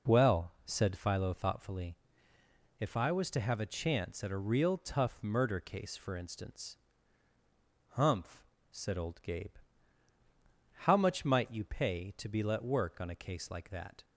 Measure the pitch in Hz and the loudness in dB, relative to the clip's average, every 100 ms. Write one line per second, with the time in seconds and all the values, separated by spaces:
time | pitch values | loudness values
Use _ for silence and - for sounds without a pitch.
0 | - 117 131 87 85 - - - 104 95 | 6 8 8 6 0 -12 -8 2 2 2
1 | 107 98 95 90 95 - - 92 87 85 | 0 2 0 0 -2 -2 -6 -6 -6 -10
2 | _ _ _ _ _ _ _ _ 107 117 | _ _ _ _ _ _ _ _ -4 0
3 | 131 180 180 135 107 113 107 - 160 131 | 0 0 0 -2 0 -2 -2 -2 0 0
4 | 87 - 101 98 98 123 170 185 - - | -2 -6 -4 -4 2 4 4 0 -2 0
5 | 123 - 104 113 131 92 - 98 - - | 0 -2 -2 0 0 -2 -6 -10 -10 -10
6 | - 90 87 - 78 - - - _ _ | -8 -8 -8 -12 -14 -12 -16 -16 _ _
7 | _ _ _ _ _ _ _ _ _ - | _ _ _ _ _ _ _ _ _ 2
8 | 151 107 78 - _ _ _ - - 90 | 2 2 -4 -20 _ _ _ -10 -4 -4
9 | 85 - - 85 101 - - _ _ _ | -4 -8 -8 -6 -8 -16 -20 _ _ _
10 | _ _ _ _ _ _ _ - - 202 | _ _ _ _ _ _ _ -2 4 6
11 | 185 - 143 131 113 113 101 - 120 87 | 4 2 2 2 2 -6 -6 -2 -2 -2
12 | 92 - 107 107 107 110 120 135 90 - | -6 -10 -4 -2 0 -2 0 0 -2 -4
13 | 85 85 - 90 - 87 - 90 82 - | -8 -8 -8 -8 -8 -10 -8 -10 -10 -16
14 | _ | _